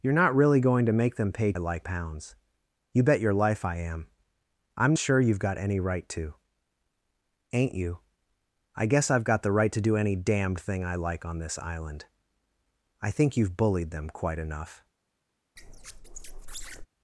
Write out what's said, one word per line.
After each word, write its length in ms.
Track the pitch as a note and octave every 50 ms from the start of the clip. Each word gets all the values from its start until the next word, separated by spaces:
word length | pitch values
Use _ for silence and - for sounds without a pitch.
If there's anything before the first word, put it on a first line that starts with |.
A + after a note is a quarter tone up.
"You're 120 | - C3 C#3+
not 220 | E3 F3+ D#3+ C3
really 240 | C3+ D3 D3 C#3+ C3+
going 260 | B2 C3 B2 B2 A#2+
to 60 | A2+ G#2+
make 220 | A2+ A#2 B2 -
them 160 | - A2 G2
pay 220 | F2+ - A2+ G#2 F#2+
like 280 | - E2+ E2+ E2+ E2
pounds?" 560 | _ - F#2 F2 E2+ D#2+ D#2 D#2 - - - _ _ _ _ _ _ _ _ _ _ _
"You 100 | _ B2+
bet 200 | B2 D3 D3 F#2+
your 100 | A2 G#2+
life 320 | G2+ G2+ G#2 G#2+ G#2+ - -
I 120 | F#2 E2+
am." 320 | E2+ E2+ E2+ E2 D#2+ E2 _ _ _ _ _ _ _ _ _ _ _ _ _ _
"I'm 180 | - A#2 C3+ D#3
sure 240 | D#3 - - C3+ C3
you've 260 | C3 A2+ G#2+ G2 G#2
got 100 | G2 F#2+
any 220 | - G2 G2+ G2+ F#2+
right 280 | F2+ F#2 F#2 F2+ - _
to." 240 | - E2+ D#2+ D2+ - _ _ _ _ _ _ _ _ _ _ _ _ _ _ _ _ _ _ _ _ _ _ _ -
"Ain't 220 | A#2+ C3 B2 -
you? 240 | F#2 F2+ F2 F2 - _ _ _ _ _ _ _ _ _ _ _ _ _ _ _
I 140 | - A2
guess 240 | A2 C3+ C#3+ C#3+ -
I've 120 | C3+ B2 A2
got 200 | - A2+ G#2+ -
the 80 | G#2
right 200 | G2 G#2+ A2 G#2+
to 100 | - A2
do 140 | G2+ A2+ A2
any 200 | G#2+ G#2 G#2 G2
damned 440 | F#2 F2+ A2+ G#2+ G2+ G2 F#2+ F#2 F2
thing 240 | - - G2 F#2 F#2
I 120 | F2+ F2+
like 280 | F2+ E2+ E2+ E2+ D#2+ -
on 140 | E2+ E2+
this 220 | E2 E2 D#2 - -
island." 460 | C2+ E2 E2+ E2 D#2+ D#2 D2 C#2+ - _ _ _ _ _ _ _ _ _ _ _ _ _ _ _ _ _ _ _
"I 100 | - G#2
think 260 | - - D3+ C#3 -
you've 180 | B2 A2 F#2+ F2+
bullied 360 | - A2+ G#2+ F#2+ F2+ E2+ D#2
them 180 | D#2+ D#2 D2+ D#2
quite 300 | - - - E2+ D#2+ D#2+
enough." 440 | D#2+ D#2 D2+ D2+ D#2 - - - _ _ _ _ _ _ _ _ _ _ _ _ _ _ _ - - - - - - - - - - - - - - - - - - - - - - - - - - _ _ _